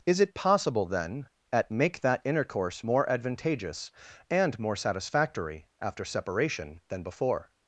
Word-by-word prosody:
Is 180 +2 +5
it 200 -1 +5
possible, 155 - +4
then, 95 +9 -4 0.3
at - - +3
make 145 +10 +2
that 125 -1 +3
intercourse 125 - -1
more 125 +5 +3
advantageous 125 +4 -2 0.4
and 175 -8 +3
more 110 -2 -2
satisfactory 95 - -1
after - - -5
separation 75 +2 -2
than 95 -1 -6
before? - - -2
125 Hz, 135 wpm, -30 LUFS, 95-155 Hz, 0.4 s, Is